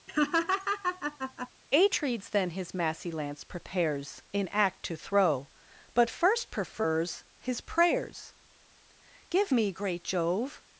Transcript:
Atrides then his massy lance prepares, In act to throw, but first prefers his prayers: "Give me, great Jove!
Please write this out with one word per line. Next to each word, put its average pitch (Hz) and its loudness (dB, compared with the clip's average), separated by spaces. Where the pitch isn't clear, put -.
Atrides 285 2
then 185 0
his 175 -6
massy 170 -2
lance 147 -6
prepares, 160 -4
In 202 0
act 208 0
to 165 -6
throw, 160 2
but 240 4
first - 2
prefers 165 -2
his 254 -4
prayers: - 0
"Give 392 2
me, 220 4
great 180 -4
Jove! 185 -2